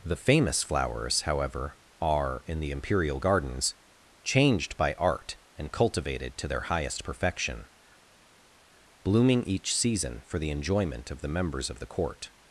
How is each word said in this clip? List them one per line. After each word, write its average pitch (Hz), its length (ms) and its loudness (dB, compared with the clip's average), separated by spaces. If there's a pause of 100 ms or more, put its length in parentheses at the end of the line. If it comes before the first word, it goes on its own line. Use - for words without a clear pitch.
The 85 120 0
famous 131 480 4
flowers, 60 580 0
however, 69 560 -2 (240)
are, 71 460 0
in 80 120 -4
the 76 120 -4
imperial 71 480 0
gardens, 78 560 2 (500)
changed 131 540 2
by 73 160 2
art - 420 0 (220)
and 73 160 -6
cultivated 69 640 -2
to - 100 -6
their 67 140 -2
highest 78 420 -2
perfection, - 640 -4 (1400)
blooming 120 400 4
each - 320 -2
season 78 500 -2
for 87 140 -4
the 78 100 -2
enjoyment 73 640 -2
of 69 100 -10
the 71 60 -6
members 73 420 -2
of - 100 -10
the - 60 -10
court. - 460 -6 (180)